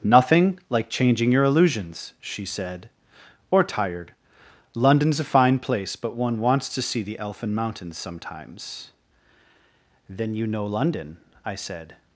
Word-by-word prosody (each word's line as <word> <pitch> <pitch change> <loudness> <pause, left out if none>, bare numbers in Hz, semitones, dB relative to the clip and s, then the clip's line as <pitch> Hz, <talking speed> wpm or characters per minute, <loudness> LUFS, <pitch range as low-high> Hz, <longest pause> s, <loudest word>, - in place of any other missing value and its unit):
"Nothing 170 +9 +6
like 115 -3 -1
changing 120 -2 +2
your 135 +2 +5
illusions," 135 - +2
she 100 - -8
said, 95 -2 -7 0.6
"or - - +6
tired. 90 -4 -5 0.6
London's 145 +5 +4
a 155 - -5
fine 130 -1 +6
place 100 -5 -3
but 115 0 -7
one 120 -1 -2
wants 130 +3 +1
to 130 - -4
see 120 -2 -2
the 105 +2 -9
elfin 105 +1 -6
mountains 105 -7 -5
sometimes." 85 -2 -11 1.2
"Then 110 +3 -5
you 110 +1 -3
know 110 -1 -3
London?" 105 - -3 0.3
I - - -5
said. 85 0 -10
115 Hz, 140 wpm, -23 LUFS, 100-130 Hz, 1.2 s, Nothing